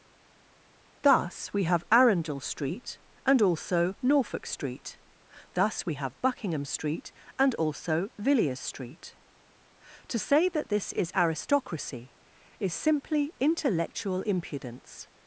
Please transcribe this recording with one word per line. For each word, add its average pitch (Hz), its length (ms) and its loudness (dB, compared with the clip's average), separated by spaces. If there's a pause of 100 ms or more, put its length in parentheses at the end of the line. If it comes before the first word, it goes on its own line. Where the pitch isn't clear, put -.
(1040)
Thus 180 480 2
we 202 120 0
have 165 280 2
Arundel 185 480 4
Street - 600 -6 (260)
and 254 160 4
also 180 600 2
Norfolk 262 440 0
Street; - 540 -8 (540)
thus 202 320 0
we 156 100 -2
have 135 260 -6
Buckingham 170 440 -2
Street - 460 -6 (280)
and 269 160 4
also 165 540 -2 (100)
Villiers 202 400 0
Street. - 560 -12 (920)
To 233 120 -2
say 320 300 2
that - 200 -4
this - 240 -2
is - 240 -2
aristocracy 165 1000 -2 (440)
is 190 140 -2
simply 302 680 0
intellectual 196 840 0
impudence. 143 880 -6 (180)